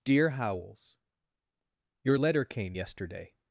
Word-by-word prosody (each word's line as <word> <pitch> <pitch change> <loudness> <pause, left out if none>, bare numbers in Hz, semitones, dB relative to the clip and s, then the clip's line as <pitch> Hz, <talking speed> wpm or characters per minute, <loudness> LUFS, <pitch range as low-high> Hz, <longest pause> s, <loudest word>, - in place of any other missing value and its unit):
DEAR 145 +4 +6
HOWELLS, 100 -9 -6 1.1
Your 135 +1 +5
letter 150 -1 +3
came 95 -6 -6
yesterday. 95 -1 -9
130 Hz, 105 wpm, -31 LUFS, 95-140 Hz, 1.1 s, DEAR